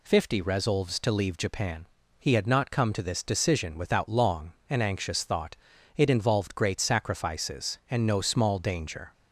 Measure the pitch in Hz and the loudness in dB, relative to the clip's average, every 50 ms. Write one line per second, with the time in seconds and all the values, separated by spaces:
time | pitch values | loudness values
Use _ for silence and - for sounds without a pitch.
0 | _ - - 208 - - - 101 87 95 95 98 - 113 101 95 95 87 - - | _ 4 4 4 4 2 -2 -2 0 0 0 0 2 2 0 0 0 -2 -6 -2
1 | - 123 110 104 101 95 87 - - 104 - - 107 90 82 80 85 - _ _ | 0 0 2 2 0 0 -2 -4 -6 -6 -4 -4 -4 -6 -6 -8 -12 -18 _ _
2 | _ _ _ _ - - 123 110 98 117 127 135 139 - - - 127 110 104 - | _ _ _ _ 2 2 2 4 4 2 0 0 0 -2 0 0 0 0 0 -2
3 | 92 87 90 - - - 110 - - 170 156 123 - 85 76 80 87 - 113 98 | -4 -4 -6 -6 -4 -4 -2 0 2 2 2 2 0 -6 -6 -8 -2 0 0 0
4 | 85 - 107 120 123 101 87 80 80 87 - _ _ _ 147 123 113 101 95 92 | 0 0 2 2 2 2 2 -2 -6 -14 -16 _ _ _ -2 0 0 -2 -2 -4
5 | - - 85 - - - 92 82 78 76 - - _ - - - - _ _ - | -6 -4 -4 -6 -2 -2 -4 -4 -4 -8 -14 -18 _ -20 -20 -20 -20 _ _ 2
6 | 147 135 135 113 98 117 107 101 95 - - - 113 101 95 - - - 123 110 | 4 4 4 4 4 4 2 2 0 -4 -2 0 0 0 0 -2 0 2 2 0
7 | - - 101 - - 82 80 - - - 76 67 - - - - _ _ 123 120 | 0 -2 -6 -4 -4 -6 -4 -4 -6 -8 -8 -6 -8 -8 -8 -8 _ _ -2 0
8 | 113 110 104 98 95 - - 127 113 104 101 92 85 107 92 85 80 76 - - | 2 2 2 2 0 0 2 2 2 2 0 0 -2 -2 -2 -2 -6 -8 -10 -12
9 | 76 - _ _ _ _ | -12 -14 _ _ _ _